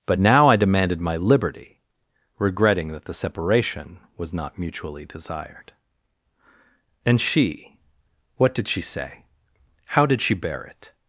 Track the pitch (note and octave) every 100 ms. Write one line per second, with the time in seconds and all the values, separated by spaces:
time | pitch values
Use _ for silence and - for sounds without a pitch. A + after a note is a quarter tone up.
0 | - F2+ G2+ C3 D3 A2 G2 F#2+ F#2 E2+
1 | E2+ E2 F#2+ C#3 E2+ - - _ _ _
2 | _ _ _ _ G2+ F#2 G#2+ F#2 D#2+ D#2
3 | - E2+ - - E2+ A#2 A2+ D#2 D2+ F2+
4 | _ - E2 E2 D2 - E2+ - D#2+ D2
5 | D2 - - D#2 D#2 - - _ _ _
6 | _ _ _ _ _ _ _ _ _ _
7 | - A#2+ - D#3+ G#2+ D2+ - _ _ _
8 | _ _ _ _ C3 B2+ A2 G2 - -
9 | C2+ - _ _ _ _ _ _ _ D3+
10 | D3 B2 - F#2+ E2+ C2+ - - - _